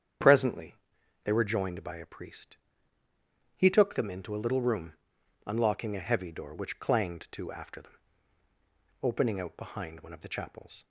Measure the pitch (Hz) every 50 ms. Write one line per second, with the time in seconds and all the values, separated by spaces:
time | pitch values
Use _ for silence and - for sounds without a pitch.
0 | _ _ _ _ - 135 143 127 139 123 85 85 80 78 - _ _ _ _ _
1 | _ _ _ _ _ - 107 117 113 98 110 101 95 95 90 87 80 87 85 85
2 | 82 _ - - 87 - - - - _ - _ _ _ _ _ _ _ _ _
3 | _ _ _ _ _ _ _ _ _ _ _ _ 185 185 185 220 202 - - -
4 | 117 101 92 95 95 - 104 107 110 120 131 131 120 123 113 92 80 80 - _
5 | _ _ _ _ _ _ _ _ _ - 107 117 117 107 101 - - 110 104 95
6 | 90 101 120 95 92 85 80 80 78 73 78 87 98 - - _ - - 131 113
7 | 104 87 87 82 - _ - - 90 85 85 87 78 - - - 67 - - _
8 | _ _ _ _ _ _ _ _ _ _ _ _ _ _ _ _ _ _ _ _
9 | - 127 117 - 135 117 101 95 90 85 - - - - - 110 92 82 80 82
10 | - 82 82 78 - - - - 87 - - - - - - - - _